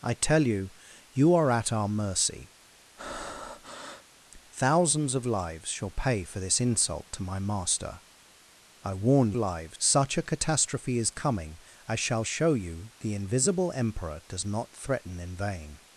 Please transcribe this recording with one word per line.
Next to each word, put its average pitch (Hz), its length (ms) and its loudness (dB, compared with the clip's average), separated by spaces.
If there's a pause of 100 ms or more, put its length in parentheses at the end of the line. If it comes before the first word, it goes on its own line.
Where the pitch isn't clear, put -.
I 113 120 0
tell 156 320 4
you 98 240 0 (400)
you 156 240 6
are 156 160 6
at 117 200 2
our 107 160 0
mercy. 104 640 -2 (2000)
Thousands 147 640 2
of 123 140 -2
lives 87 420 -4
shall 98 220 -6
pay 113 320 0
for - 160 -8
this 92 200 0
insult 117 520 0
to - 100 -8
my 95 160 -4
master. 98 640 -4 (840)
I 98 120 -4
warn 117 420 6
lives, 87 420 -4
such - 400 2
a 165 40 0
catastrophe - 760 0
is 113 120 0
coming 82 500 -2 (280)
as 113 100 -2
shall 113 260 0
show - 280 2
you 92 380 -4 (100)
the 107 140 -2
Invisible 131 580 2
Emperor 104 560 -2
does 92 160 -6
not 104 320 -4
threaten 92 420 -4
in 90 160 -8
vain!" 85 460 -6 (160)